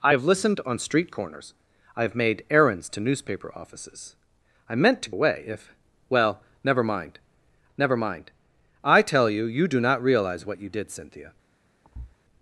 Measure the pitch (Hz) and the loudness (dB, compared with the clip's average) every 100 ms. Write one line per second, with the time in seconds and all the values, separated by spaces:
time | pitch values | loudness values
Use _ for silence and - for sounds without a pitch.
0 | 143 143 143 190 220 202 127 117 - 147 | 4 2 2 2 2 -2 -4 -6 0 0
1 | 175 - 90 76 - _ _ _ _ - | 0 -8 -10 -12 -20 _ _ _ _ -6
2 | 113 120 113 104 - 151 143 92 - - | -4 0 0 -2 2 4 4 2 -8 -6
3 | 113 139 - 98 80 - 82 - - - | -4 -4 -6 -10 -10 -14 -16 -18 -18 -18
4 | - _ _ _ _ _ _ 117 208 262 | -20 _ _ _ _ _ _ 2 2 2
5 | - 98 143 - 113 107 - _ _ _ | -6 -2 -2 -2 -8 -12 -12 _ _ _
6 | _ 127 110 95 _ _ 135 127 113 101 | _ 2 2 -2 _ _ 0 0 0 -4
7 | 78 - _ _ _ _ _ - 139 123 | -8 -16 _ _ _ _ _ -4 0 0
8 | 110 85 - _ _ _ _ _ 139 180 | -2 -6 -14 _ _ _ _ _ 4 4
9 | 214 143 117 104 117 120 180 135 117 131 | 6 2 4 2 -2 0 0 2 2 2
10 | 123 123 95 87 95 92 101 107 95 - | 4 2 2 -4 -8 -10 -8 -8 -8 -12
11 | 73 73 73 _ _ _ _ _ _ - | -16 -18 -20 _ _ _ _ _ _ -18
12 | - _ _ _ | -18 _ _ _